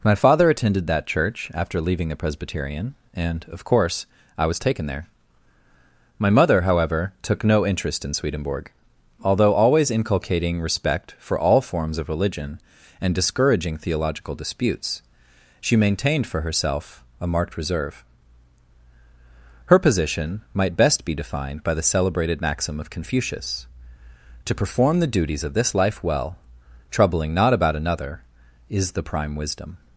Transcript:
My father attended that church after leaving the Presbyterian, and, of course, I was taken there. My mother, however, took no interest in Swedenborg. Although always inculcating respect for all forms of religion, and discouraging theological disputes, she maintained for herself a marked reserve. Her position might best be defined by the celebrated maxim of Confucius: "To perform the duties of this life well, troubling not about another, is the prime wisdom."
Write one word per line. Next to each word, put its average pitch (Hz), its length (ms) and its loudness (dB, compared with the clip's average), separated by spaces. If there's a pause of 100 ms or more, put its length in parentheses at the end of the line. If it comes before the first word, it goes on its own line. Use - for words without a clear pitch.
My 107 120 4
father 156 340 6
attended 98 380 0
that 78 180 0
church - 480 -4
after 87 260 -2
leaving 82 300 0
the 78 60 -4
Presbyterian, 76 800 -6 (180)
and, 85 380 -4
of - 120 -14
course, 98 440 2 (280)
I 80 120 0
was 82 100 -2
taken 101 300 -2
there. 71 220 -8 (1080)
My 101 140 2
mother, 123 300 6
however, 87 600 0
took - 220 -2
no 107 240 4
interest 87 360 -4
in 73 120 -6
Swedenborg. 73 580 -6 (500)
Although 98 320 4
always 131 380 4
inculcating 87 680 0
respect - 560 -4
for - 200 -4
all 92 220 4
forms 80 380 -4
of 80 100 -6
religion, 80 540 -4 (400)
and 92 120 0
discouraging 90 640 0
theological 78 600 -4
disputes, - 680 -4 (580)
she - 160 0
maintained 110 500 2
for 78 160 -4
herself 78 640 -4 (160)
a 90 80 -4
marked 85 300 -2
reserve. 80 480 -4 (1600)
Her 185 140 8
position 90 600 0 (120)
might 95 220 0
best 139 280 4
be 80 120 -4
defined 71 480 -6
by 82 100 0
the 80 140 -2
celebrated 85 520 0
maxim 76 400 -4
of - 120 -12
Confucius: - 760 -6 (760)
"To - 100 -4
perform 139 460 2
the 151 140 0
duties 78 280 0
of 73 120 -6
this - 200 0
life 101 300 0
well, 76 340 -4 (540)
troubling 82 420 2
not 110 200 4
about 82 220 2
another, 78 460 -4 (480)
is 95 220 -4
the 87 100 -4
prime 76 320 -4
wisdom." 76 440 -8 (180)